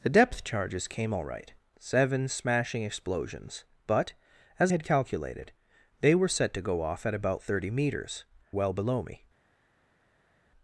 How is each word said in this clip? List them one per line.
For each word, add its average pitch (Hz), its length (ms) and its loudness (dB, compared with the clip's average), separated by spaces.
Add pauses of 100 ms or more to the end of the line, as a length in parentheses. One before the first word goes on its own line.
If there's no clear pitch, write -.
The - 80 0
depth 214 340 6
charges 92 440 -4
came 110 260 -2
all 85 120 -2
right, 60 280 -10 (240)
seven 131 500 2
smashing 120 560 -2
explosions, 80 800 -6 (200)
but, 113 280 2 (460)
as 185 140 4
had 170 160 0
calculated, 73 680 -2 (480)
they 151 160 6
were 185 140 2
set - 240 0
to 95 80 -4
go 90 200 0
off 80 240 -4
at 107 80 0
about 98 300 -2
thirty 95 280 -2
metres, 135 540 -4 (280)
well 98 220 0
below 107 280 0
me. - 220 -12 (1400)